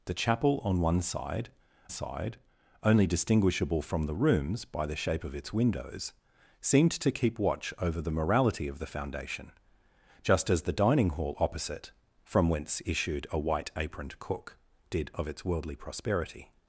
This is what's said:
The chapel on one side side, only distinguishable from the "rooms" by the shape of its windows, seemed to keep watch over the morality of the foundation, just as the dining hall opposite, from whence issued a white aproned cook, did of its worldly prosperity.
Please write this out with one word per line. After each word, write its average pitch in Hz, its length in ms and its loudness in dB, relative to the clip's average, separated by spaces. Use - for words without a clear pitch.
The 92 100 -4
chapel 139 480 2
on 92 180 2
one 85 200 4
side 80 480 -4
side, - 500 -8
only 110 240 8
distinguishable 87 760 2
from 80 220 -2
the 76 100 -2
"rooms" 101 500 0
by 76 240 -4
the 76 80 -4
shape 82 280 -2
of 69 120 -8
its - 180 -8
windows, 107 600 -2
seemed 156 320 6
to - 200 0
keep 117 260 0
watch 82 400 0
over 85 240 -2
the 80 100 -2
morality 90 540 2
of 69 140 -8
the 78 80 -6
foundation, - 640 -8
just - 260 2
as 85 120 4
the 85 100 -2
dining 104 380 4
hall 73 280 -4
opposite, - 540 -4
from 87 260 4
whence 76 360 -2
issued 76 440 -2
a 82 80 -2
white 76 380 0
aproned 76 420 -6
cook, - 400 -8
did 80 240 -2
of 76 140 -4
its - 160 -10
worldly 80 320 -4
prosperity. - 760 -6